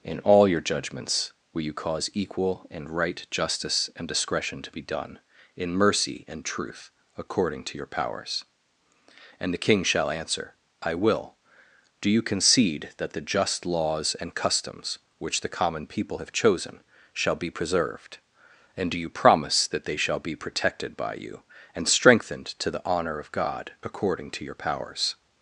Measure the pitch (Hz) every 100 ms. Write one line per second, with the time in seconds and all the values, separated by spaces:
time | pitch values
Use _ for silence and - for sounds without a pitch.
0 | - 82 101 101 101 82 - 76 67 69
1 | - - - _ _ 85 78 76 87 80
2 | - 104 95 - 92 90 - 87 73 82
3 | 87 - - - 80 - - - - -
4 | 82 - - 82 - 69 - - 71 76
5 | - - _ - - - 90 92 101 101
6 | - 62 - 78 - - 62 - - _
7 | _ - - - 85 67 - 71 69 -
8 | 62 52 - - - _ _ _ _ _
9 | - - - - 90 87 - 104 82 87
10 | 73 78 76 - - _ _ _ 82 85
11 | 107 80 - _ _ _ _ _ _ _
12 | 101 110 113 98 - - 95 73 - -
13 | 80 - 73 98 98 - 87 85 78 78
14 | 76 - 85 - 92 - - - - -
15 | _ _ 80 - - - 87 80 78 -
16 | 95 69 76 - 113 85 - - _ _
17 | _ - - 76 85 - 82 90 69 53
18 | - - _ _ - - _ - 92 87
19 | 82 - 127 87 71 - - 80 - 78
20 | - 76 82 76 - - 95 - - -
21 | 55 55 52 - _ - - 87 85 -
22 | 127 113 - 67 67 - - 73 95 90
23 | 82 76 73 - 78 65 - - - -
24 | 98 78 71 - 69 69 - 69 62 -
25 | - - _ _